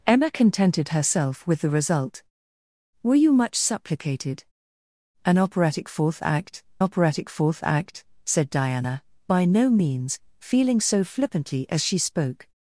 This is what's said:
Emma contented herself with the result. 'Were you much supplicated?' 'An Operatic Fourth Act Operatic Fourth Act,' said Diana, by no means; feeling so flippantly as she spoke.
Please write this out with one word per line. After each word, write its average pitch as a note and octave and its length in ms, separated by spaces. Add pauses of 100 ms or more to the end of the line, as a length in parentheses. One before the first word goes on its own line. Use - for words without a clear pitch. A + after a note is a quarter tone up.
Emma C4 240
contented F#3+ 580
herself D3 560
with E3+ 160
the D#3+ 80
result. D3 540 (800)
'Were B3+ 160
you D#4 120
much B3 240
supplicated?' C#3 880 (800)
'An F3+ 140
Operatic F3+ 500
Fourth D#3 360
Act - 400 (140)
Operatic F3 500
Fourth D#3 360
Act,' - 400 (220)
said D3+ 240
Diana, C3 520 (260)
by F3+ 180
no A3 240
means; C3+ 500 (200)
feeling B3+ 400
so G3+ 240
flippantly D3 680
as D#3 140
she F#3+ 140
spoke. C3+ 500 (180)